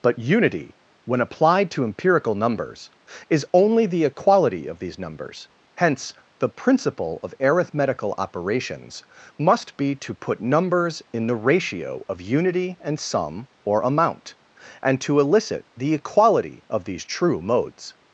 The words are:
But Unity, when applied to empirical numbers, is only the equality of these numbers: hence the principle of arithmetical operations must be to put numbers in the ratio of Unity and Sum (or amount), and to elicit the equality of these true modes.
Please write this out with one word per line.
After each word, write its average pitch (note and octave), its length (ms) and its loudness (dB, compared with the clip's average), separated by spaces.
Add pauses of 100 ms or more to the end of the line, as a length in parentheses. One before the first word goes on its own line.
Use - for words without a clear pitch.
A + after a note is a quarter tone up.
But A#2+ 160 2
Unity, C3 600 0 (260)
when B2 160 -2
applied E3 520 2
to C#3+ 120 -2
empirical B2 500 0
numbers, G2 560 -4 (400)
is D3+ 240 2
only A3 320 6
the E3+ 200 0
equality C3 600 2
of D#2+ 140 -10
these F2 180 -8
numbers: D#2 520 -12 (260)
hence D#3 380 0 (260)
the C3 80 0
principle A2+ 760 0
of F#2 200 -12
arithmetical C#3 760 0
operations F2+ 840 -6 (340)
must F#3 380 0
be C#3 220 -2
to - 160 -12
put - 260 -6
numbers E3+ 600 0 (100)
in A2+ 160 -4
the B2 80 0
ratio G#2 720 -2
of F2+ 140 -8
Unity F3 580 -2
and D#3 180 -6
Sum F2+ 520 -6 (160)
(or G#2 160 2
amount), C#3+ 540 -2 (460)
and C3 200 0
to C#3+ 180 2
elicit D3 560 2
the C#3 180 -2
equality D3 760 2
of G#2 160 -2
these F#2 180 -8
true C3+ 380 -2
modes. G2 520 -2 (200)